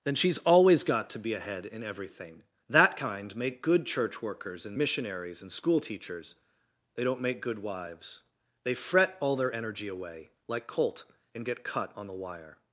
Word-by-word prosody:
Then 140 0 -1
she's 180 +5 +4
always 175 -1 +8
got - - 0
to - - -4
be 110 +1 -3
ahead 100 -2 -7
in 110 +1 -11
everything. 95 -5 -11 0.3
That - - +8
kind 100 +1 -6
make 125 +1 -4
good 170 +1 +3
church - - -1
workers 90 -2 -8
and 105 +5 -8
missionaries 95 - -1
and 95 -1 -15
school 165 - +3
teachers, 85 -6 -9 0.6
they 120 - -4
don't 125 0 0
make 125 0 -2
good 115 -3 -4
wives. 90 -5 -9 0.4
They 125 0 -1
fret 190 +6 +3
all 140 -1 +1
their 130 -2 -1
energy 110 -2 -6
away, 90 -4 -10 0.2
like - - -5
colt, - - -2 0.3
and 115 0 -9
get 120 -1 -5
cut - - -4
on 105 -1 -10
the 95 - -12
wire." 90 -5 -11
110 Hz, 185 wpm, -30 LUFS, 95-130 Hz, 0.6 s, always